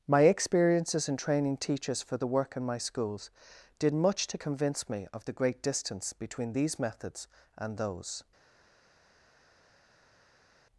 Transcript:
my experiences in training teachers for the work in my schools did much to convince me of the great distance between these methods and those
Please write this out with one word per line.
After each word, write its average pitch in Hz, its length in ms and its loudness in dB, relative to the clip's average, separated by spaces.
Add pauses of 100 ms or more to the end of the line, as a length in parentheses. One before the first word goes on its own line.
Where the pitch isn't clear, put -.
my 143 160 6
experiences 170 840 4
in 139 80 0
training 143 420 0
teachers 135 440 -2
for - 160 -6
the 127 100 -2
work 131 300 0
in 127 60 -4
my 123 160 -2
schools 104 500 -4 (480)
did 151 160 4
much 170 360 2
to 190 100 -8
convince 143 520 -4
me 101 240 -6
of - 140 -12
the 123 60 -4
great 127 300 0
distance - 520 -4
between 113 400 -6
these 143 260 -2
methods 117 500 -6 (280)
and 107 220 -6
those 95 480 -6 (2500)